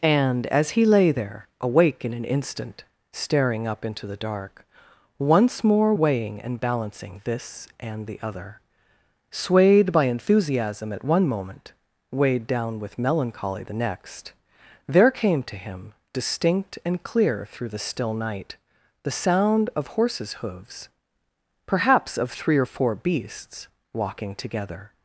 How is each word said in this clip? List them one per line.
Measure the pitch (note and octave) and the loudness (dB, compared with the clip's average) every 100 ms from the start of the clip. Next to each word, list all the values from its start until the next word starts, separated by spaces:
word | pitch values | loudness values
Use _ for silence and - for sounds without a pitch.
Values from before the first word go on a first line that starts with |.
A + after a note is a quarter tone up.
And, | D#3+ D3 C3+ B2 A#2 | 4 4 2 0 0
as | C#3+ D#3 | 0 2
he | A3+ | 2
lay | A3+ G3+ F3+ | 6 6 4
there, | B2 G2+ G#2+ - _ | 2 -4 -10 -18 _
awake | B2+ C3 E3+ - | 2 4 4 2
in | A#2+ | -6
an | A#2+ | -6
instant, | A#2 C#3 - - A#2 - - _ _ | -2 -2 -2 -10 -10 -12 -20 _ _
staring | - - D3 C3 A2 A2+ | -12 0 2 2 0 -4
up | G#2+ | -4
into | A2+ G#2 G2+ | -6 -8 -10
the | G2+ | -8
dark, | A2 G#2 F#2+ - _ _ - _ _ _ | -6 -6 -8 -16 _ _ -20 _ _ _
once | C#3 E3 B3 - | 4 6 4 2
more | G#3+ G#3 G#3+ | 2 4 2
weighing | G#3 D3+ B2+ G#2+ G#2 | 4 2 2 -2 -8
and | A#2+ A#2+ | -6 -4
balancing | A#2+ A#2+ G#2+ - G2+ F#2+ | -2 -2 -4 -8 -14 -10
this | A#2+ A#2 - - - - | -6 -6 -8 -18 -20 -14
and | A#2 G#2+ G#2+ | -10 -8 -10
the | G#2 | -8
other, | A2 F#2+ G2 G#2 _ _ _ _ _ _ _ | -8 -8 -14 -18 _ _ _ _ _ _ _
swayed | - - F#3 F#3+ G3+ F3+ | -12 2 6 8 8 6
by | D#3+ | 4
enthusiasm | C3 A#2+ - G#3+ D#3 C3 G#2+ G#2 G#2+ | 2 0 4 4 4 -2 -2 -6 -8
at | G2+ | -6
one | C3 F3 F3 | 0 2 2
moment, | G#2+ F#2 - - _ _ _ _ | 0 -6 -12 -20 _ _ _ _
weighed | C3 C#3 B2+ A2+ | 0 2 2 -2
down | B2 A2+ A2 | -4 -2 -6
with | G#2 - | -8 -4
melancholy | B2 D#3+ A#2+ - G2 G2 | 0 0 -2 -4 -6 -6
the | F#2+ | -6
next, | G#2+ A#2 F#2 - - - _ _ _ - - - | -4 -4 -4 -12 -18 -18 _ _ _ -20 -18 2
there | E3 A#3+ | 6 6
came | - G#3+ D#3 | 4 0 0
to | - F#2 | -2 -10
him, | G#2+ F#2 G2+ _ _ | -10 -12 -14 _ _
distinct | C3 - - E3+ F#3 F#3+ - | -8 -6 0 2 2 -4 -8
and | F3 F3+ | -4 -4
clear | - A#3 F#3 G#2 G#2 | -2 2 2 0 -8
through | - A#2+ | -8 -6
the | G#2+ | -6
still | - - A#2 | -8 -4 -4
night, | A2 A2+ G2 - - _ _ _ _ | -2 -4 -6 -10 -18 _ _ _ _
the | C#3 | -6
sound | - F#3+ F3+ G#3 A3 G#3+ | -2 2 4 4 2 0
of | - - | -2 -4
horses' | - A#3+ - G#2 | -2 -2 -2 -10
hoofs, | - A2 F2+ - - - _ _ _ _ _ _ _ - | -8 -10 -10 -16 -18 -18 _ _ _ _ _ _ _ -2
perhaps | F#3 G#3+ C4+ - - | 0 4 2 2 -4
of | B2+ | -4
three | - - D3 | -2 0 2
or | B2+ | 0
four | - B2+ | 0 -2
beasts, | G#2+ F3+ D#3+ G#2 - - - - _ _ | 0 -2 -2 -4 -14 -16 -18 -20 _ _
walking | A2+ G2 - G2+ | -4 -4 -4 -8
together. | G2 A2 A2 G2+ F2 G2+ _ | -8 -8 -6 -8 -12 -14 _